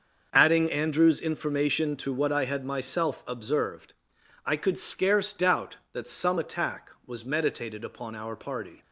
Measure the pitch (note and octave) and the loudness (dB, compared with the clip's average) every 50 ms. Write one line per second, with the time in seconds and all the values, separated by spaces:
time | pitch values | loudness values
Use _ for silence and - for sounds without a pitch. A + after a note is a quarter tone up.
0 | _ _ _ _ _ _ - C3+ D3 D#3 E3 E3 E3 D#3+ D#3 D3 D#3 D#3+ C#3 D3+ | _ _ _ _ _ _ 6 6 6 8 6 4 4 2 0 0 -2 0 4 6
1 | E3 E3 D3+ - - D#3+ D#3 - - D3+ C#3+ C#3+ D3 D3 - - D#3+ D3 D3 - | 6 6 6 4 -2 -4 -4 -2 -4 -2 0 2 2 2 2 0 0 -2 -2 -2
2 | - C#3 C3 B2+ C#3+ C#3+ D3 D3 C#3 A#2+ C#3 C#3 C3 C3+ C#3 C#3 B2+ - - F3 | -4 -4 0 0 0 0 2 0 0 -2 -4 -4 -4 -4 -4 -2 -2 0 0 2
3 | E3+ D#3 - - - - B2 A#2 A2 A2 D3 D3 A#2+ G2 F2 - - - - _ | 0 0 -2 -4 -8 -8 -8 -8 -2 0 0 0 0 -2 -4 -12 -18 -20 -20 _
4 | _ _ _ _ _ _ - - _ B2+ D3+ D3 - G3 E3+ - - - - - | _ _ _ _ _ _ -20 -8 _ -4 -4 0 0 -2 0 2 2 2 2 2
5 | F#3 F#3+ G#3 G#3 F3+ - - - F3+ F#3 E3 B2 G2+ - - - _ _ _ B2+ | 2 2 2 2 0 -2 -2 0 2 2 2 2 0 -10 -14 -20 _ _ _ -6
6 | A2+ - - - - F3+ F#3 F3 D3+ - - F3 E3 C3 G2+ F#2 - - - _ | -4 -2 -2 2 2 2 2 0 -4 -4 -4 -4 -4 -4 -4 -8 -16 -20 -20 _
7 | _ - B2 A2+ G#2+ B2+ C#3+ D#3+ D#3+ C#3+ - - A#2+ A2+ G#2+ G#2 A2+ G#2+ - - | _ -10 -10 -10 -6 -4 -2 0 0 0 -2 -2 -8 -8 -8 -8 -10 -10 -10 -10
8 | B2 A2+ A2 A2 A2 A2 A2 - - D3 C3+ A#2+ G#2 F2+ D#2+ - _ _ | -10 -10 -8 -8 -8 -8 -8 -8 -6 -6 -6 -6 -6 -8 -14 -20 _ _